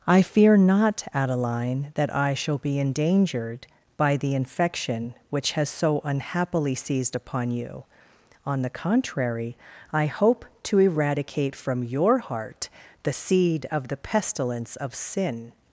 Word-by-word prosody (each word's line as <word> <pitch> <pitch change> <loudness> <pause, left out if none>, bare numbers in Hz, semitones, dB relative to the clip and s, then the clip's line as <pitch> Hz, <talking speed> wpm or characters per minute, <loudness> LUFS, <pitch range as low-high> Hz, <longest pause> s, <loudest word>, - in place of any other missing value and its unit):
I 180 +2 +8
fear 210 +3 +7
not, 200 +3 +5
Adeline, 125 0 -1
that 150 -1 -1
I 140 0 +1
shall 145 +2 -1
be 140 +1 -2
endangered 140 -4 0 0.3
by 145 -1 +3
the 140 0 -2
infection 130 -3 -2 0.2
which 145 -3 0
has 150 -2 -1
so 150 -2 0
unhappily 150 +1 -1
seized 130 -2 -2
upon 125 0 -4
you: 120 0 -7 0.6
on 140 -1 -2
the 125 - -2
contrary, 125 - -2 0.4
I 155 -1 +2
hope 220 - +2 0.2
to 200 - +3
eradicate 145 -5 +1
from 125 -2 -3
your 155 - +3
heart 115 - -7 0.3
the - - -1
seed 170 -7 +1
of 150 -5 -3
the 140 - -4
pestilence 125 - -3
of 135 -1 -7
sin! 120 - -4
140 Hz, 135 wpm, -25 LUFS, 125-170 Hz, 0.6 s, I